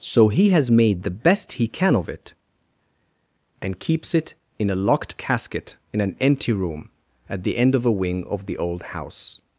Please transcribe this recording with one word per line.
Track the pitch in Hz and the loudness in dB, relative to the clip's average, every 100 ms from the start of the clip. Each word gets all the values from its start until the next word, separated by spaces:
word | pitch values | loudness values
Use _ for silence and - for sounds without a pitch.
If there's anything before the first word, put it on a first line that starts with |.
So | - 123 110 | 2 4 4
he | 113 208 | 6 4
has | 180 123 | 4 4
made | 117 113 92 | 4 4 2
the | 92 | -4
best | 95 165 202 - | 0 0 0 -2
he | - 113 | -4 -4
can | - 190 | 0 0
of | 113 78 | 0 -2
it, | 78 - _ _ _ _ _ _ _ _ _ _ _ _ _ | -10 -14 _ _ _ _ _ _ _ _ _ _ _ _ _
and | 95 92 | -8 -6
keeps | - 160 - | -2 -4 0
it | 165 156 - _ _ | -2 -2 -20 _ _
in | 101 | 0
a | 95 | 2
locked | 101 143 - - | 2 0 -2 -10
casket | - 120 - 85 - - _ | -2 -4 -2 -10 -10 -20 _
in | 107 | -2
an | 101 85 | -2 0
empty | 135 139 - | 0 2 0
room | 104 90 78 - _ _ _ - | -2 -2 -6 -12 _ _ _ -10
at | 98 | -4
the | 101 104 | -2 2
end | 127 127 | 2 4
of | 120 | 2
a | |
wing | 101 92 90 - | 0 0 -2 -4
of | 98 98 | -6 -4
the | 87 | -4
old | 85 90 | -4 -4
house. | - 85 71 - - - _ | -8 -10 -10 -12 -12 -14 _